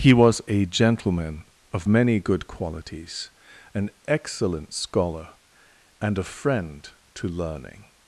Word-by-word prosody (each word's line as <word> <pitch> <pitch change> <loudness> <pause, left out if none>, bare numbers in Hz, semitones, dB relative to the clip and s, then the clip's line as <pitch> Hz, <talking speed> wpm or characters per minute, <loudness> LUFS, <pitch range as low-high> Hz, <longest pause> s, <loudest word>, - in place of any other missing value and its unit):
He 135 -3 +11
was 120 -2 +8
a 100 -2 +2
gentleman 90 -6 +1 0.3
of - - -4
many 115 0 +5
good - - 0
qualities, 80 +1 -9 0.4
an 100 0 -2 0.2
excellent 95 - -2
scholar, 80 -2 -2 0.7
and 105 -1 0
a 95 - 0
friend 90 - -3 0.3
to - - -6
learning. 80 -6 -8
100 Hz, 120 wpm, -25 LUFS, 80-115 Hz, 0.7 s, He